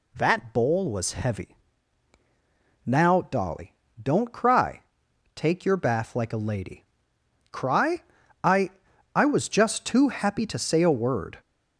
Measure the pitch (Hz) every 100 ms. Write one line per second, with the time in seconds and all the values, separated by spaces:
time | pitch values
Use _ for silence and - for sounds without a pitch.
0 | _ - 123 214 117 123 123 175 180 101
1 | - - 127 107 - _ _ _ _ _
2 | _ _ _ _ _ _ _ _ 120 131
3 | 170 180 - 127 90 - - _ _ -
4 | 120 175 240 - 240 247 82 - _ _
5 | _ _ _ - 151 180 190 190 131 113
6 | 110 123 117 113 107 104 92 - _ _
7 | _ _ _ _ _ - 131 160 285 349
8 | _ _ _ _ 170 190 196 _ _ _
9 | _ - 277 220 - - 214 - - 233
10 | 277 - 202 208 220 113 - 160 175 127
11 | 120 120 - - _ _ _